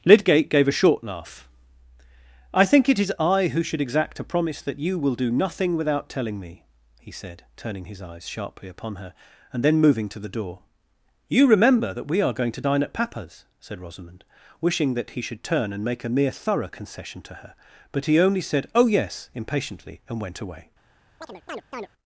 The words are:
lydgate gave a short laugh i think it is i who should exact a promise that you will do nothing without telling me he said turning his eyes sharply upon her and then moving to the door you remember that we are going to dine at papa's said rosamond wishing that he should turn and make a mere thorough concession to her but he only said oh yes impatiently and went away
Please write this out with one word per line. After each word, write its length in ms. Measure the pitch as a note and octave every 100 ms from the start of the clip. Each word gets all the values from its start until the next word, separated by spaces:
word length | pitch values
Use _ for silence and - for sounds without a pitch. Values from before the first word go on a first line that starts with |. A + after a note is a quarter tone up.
lydgate 460 | E3 G#3 F#3+ D3+ -
gave 180 | D3 C#3
a 100 | C#3
short 260 | F3+ C3+
laugh 440 | A2 F2+ - - - _ _ - - - - - - - _
i 100 | F#3
think 240 | G3 C#4+ C4+
it 80 | G#3
is 160 | F#3+ -
i 300 | D#3+ F#3+ F3+
who 120 | C#3
should 200 | E3 D3
exact 380 | C3 C#3+ D3+ -
a 40 |
promise 360 | E3 F3 E3 C#3+
that 200 | - C#3+
you 180 | E3 F#3
will 160 | C#3
do 160 | B2 B2
nothing 460 | B2 F#3+ - F#3
without 340 | E3 D3+ D3 -
telling 300 | C#3 A#2 G#2
me 240 | F2 F#2+ _ _ _ _
he 120 | -
said 320 | - F#2 F2 _
turning 300 | - A#2 G2+
his 160 | F2+ F#2+
eyes 260 | F2+ E2+ -
sharply 400 | - G2+ - F#2+
upon 280 | - A2+
her 180 | F#2+ F#2+ _ - _ _
and 100 | B2
then 180 | C#3 D#3
moving 280 | D#3 A2+ G#2+
to 100 | G#2+
the 160 | G2+
door 260 | A2+ F#2+ F2+ _ _ _ _ _ _ _
you 160 | G3+
remember 480 | C#4 G3+ A#3 A#3+ G#2
that 140 | G2 C#3
we 120 | F3+
are 140 | D#3
going 180 | A2+ A#2+
to 140 | A#2+
dine 180 | C#3 C#3+
at 100 | C#3+
papa's 500 | - A3+ A#2+ E2+ - _ _
said 220 | - F#2+
rosamond 420 | F2+ - F2 F2+ _ _ - _
wishing 320 | E3+ - C#3+
that 180 | A#2+ -
he 100 | -
should 220 | - A2
turn 300 | - D#3+ G#2
and 100 | G2
make 220 | A2 B2
a 40 | A#2+
mere 220 | B2+ C#3
thorough 380 | - - F#3+ F#2
concession 520 | - G#2 - F#2+ F#2
to 100 | -
her 200 | F#2 - - _ - _
but 140 | C#3
he 160 | C#3 D#3
only 200 | F#3+ G3
said 280 | - C#3+ C3
oh 120 | A#3 B3
yes 420 | G3+ F#2 - -
impatiently 640 | B2+ A2 D3 - F2 - E2 -
and 140 | A#2
went 180 | G2 F2
away 300 | G2 D2+ - _ _ _ _ _ E4 F#4 - F4+ _ B4 G4 _